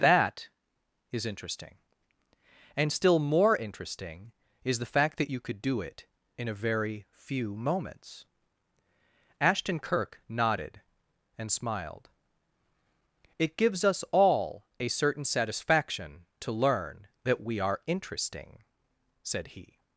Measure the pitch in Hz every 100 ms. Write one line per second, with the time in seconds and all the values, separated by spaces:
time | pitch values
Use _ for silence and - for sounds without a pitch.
0 | 165 175 98 - - _ _ _ _ _
1 | _ 120 110 101 - - 80 92 _ _
2 | _ _ _ _ _ _ - - 151 -
3 | 185 170 143 156 208 220 110 - 87 -
4 | 90 82 110 _ _ _ 131 120 120 143
5 | 156 - 147 127 - 101 135 123 78 -
6 | - _ _ - 117 104 113 110 107 107
7 | - _ - 135 110 104 123 180 117 -
8 | - - - _ _ _ _ _ _ _
9 | _ _ _ _ 151 202 - 165 - 165
10 | 101 - - 117 113 104 76 - _ _
11 | _ _ _ - 110 - 120 104 80 -
12 | - _ _ _ _ _ _ _ _ _
13 | _ _ _ - 160 - 226 185 202 180
14 | - 180 196 127 82 107 _ _ 123 -
15 | 147 143 143 127 110 - - 160 - -
16 | 80 78 - _ - 113 135 113 80 73
17 | - _ 127 123 110 110 95 101 - 185
18 | - - - 76 - - _ _ _ _
19 | _ _ - 95 85 98 90 _ _